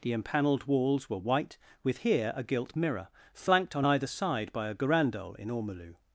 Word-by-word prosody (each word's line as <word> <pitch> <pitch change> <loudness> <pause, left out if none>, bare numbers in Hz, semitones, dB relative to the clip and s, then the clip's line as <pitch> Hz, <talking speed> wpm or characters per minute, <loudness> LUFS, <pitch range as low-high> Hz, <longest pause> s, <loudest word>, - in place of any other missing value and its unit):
The 120 - -2
empanelled 140 +4 +1
walls 135 0 +2
were - - -3
white, 130 +10 -1 0.3
with 130 -2 0
here 120 - +2
a 130 - -5
gilt 125 +1 -3
mirror, 145 - -1 0.3
flanked 185 -4 +3
on 140 0 +2
either 140 -1 +4
side 135 - -2
by 110 -2 -3
a 105 - -5
girandole 135 -5 +1
in 105 +3 -9
ormolu. 95 -8 -7
130 Hz, 185 wpm, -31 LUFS, 110-145 Hz, 0.3 s, either